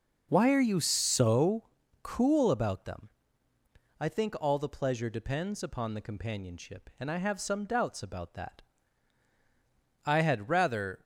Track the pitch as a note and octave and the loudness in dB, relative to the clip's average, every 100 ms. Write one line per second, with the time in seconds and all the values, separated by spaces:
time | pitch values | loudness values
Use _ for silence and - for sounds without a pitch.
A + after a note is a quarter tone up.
0 | _ _ _ E3 B3 C#4 B3 F#3 - - | _ _ _ 4 6 4 4 2 2 0
1 | - - A2+ A#2 E3+ A3+ _ _ _ _ | 0 4 6 6 4 0 _ _ _ _
2 | - - C4 D#4 A#3 A2+ A2 F#2+ - - | -10 2 4 6 4 2 0 -2 -8 -14
3 | - _ _ _ _ _ _ _ _ _ | -16 _ _ _ _ _ _ _ _ _
4 | D#3 F#3 G#3+ - D3 C#3+ C#3 - C3+ A#2+ | -4 -2 -4 -2 0 0 -2 -2 -2 -2
5 | A#2 A2 A#2 C#3+ F#3+ G#3 F3 - A2+ G#2+ | -4 -4 -4 -4 -4 -6 -8 -4 -4 -6
6 | - G#2 A#2 G#2 F#2 F2 - F#2+ - _ | -8 -8 -6 -6 -8 -12 -14 -16 -16 _
7 | C3+ F3 G3+ G3 - G3+ G3+ A#3+ E3 - | -6 -4 -4 -4 -4 -4 -2 -2 -2 -6
8 | F#2+ F#2 E2+ - E2+ - _ _ _ _ | -10 -8 -10 -10 -12 -12 _ _ _ _
9 | _ _ _ _ _ _ _ _ _ _ | _ _ _ _ _ _ _ _ _ _
10 | - D#3 D#3+ A#2 G2+ F3 F3 A2+ G2 F#2 | 0 2 2 0 0 0 2 0 -4 -6